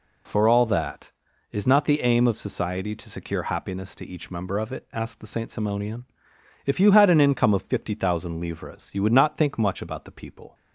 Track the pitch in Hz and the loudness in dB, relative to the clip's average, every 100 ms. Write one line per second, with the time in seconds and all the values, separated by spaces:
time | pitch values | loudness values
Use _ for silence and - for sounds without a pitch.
0 | _ _ - 104 110 120 113 92 73 - | _ _ -4 2 4 4 2 0 -2 -10
1 | - _ _ _ _ 104 110 139 147 147 | -20 _ _ _ _ -2 2 2 2 0
2 | 123 120 123 107 101 - 90 92 101 107 | 2 2 2 0 -6 -4 -4 -4 -6 -8
3 | - - - 95 87 85 - 92 98 - | -8 -12 -4 -4 -2 -4 -4 -8 -8 -12
4 | 92 90 - 87 92 101 110 131 _ 113 | -12 -12 -10 -8 -4 -4 -4 -8 _ -6
5 | 113 - 110 113 113 - 104 101 104 117 | -6 -8 -8 -6 -6 -6 -4 -4 -4 -8
6 | 127 _ _ _ _ _ - - 202 208 | -12 _ _ _ _ _ -4 4 6 6
7 | 202 160 143 139 113 101 - 127 - 107 | 6 6 4 4 4 2 0 -4 -2 -2
8 | 92 85 85 82 85 80 73 73 - 101 | 0 0 -2 -4 -6 -6 -10 -14 -8 -2
9 | 104 123 151 - 147 - 107 - 85 76 | 4 4 4 2 0 2 0 0 -8 -8
10 | - - - - 92 _ _ | -10 -14 -14 -14 -20 _ _